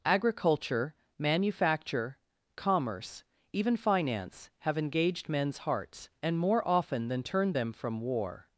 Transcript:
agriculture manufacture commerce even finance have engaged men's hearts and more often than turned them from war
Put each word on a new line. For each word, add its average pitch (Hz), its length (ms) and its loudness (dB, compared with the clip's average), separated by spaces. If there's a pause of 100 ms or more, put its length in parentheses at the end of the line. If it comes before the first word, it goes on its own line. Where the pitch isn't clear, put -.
agriculture 160 880 2 (240)
manufacture 156 960 0 (380)
commerce 127 680 -2 (300)
even 214 240 0
finance 139 720 0 (100)
have 156 160 -2
engaged 160 540 0
men's 143 300 -2
hearts - 500 -4 (140)
and 165 160 0
more 196 280 2
often 151 400 0
than 127 140 -2
turned 190 320 0
them 117 220 0
from 113 260 -4
war 113 480 -4 (100)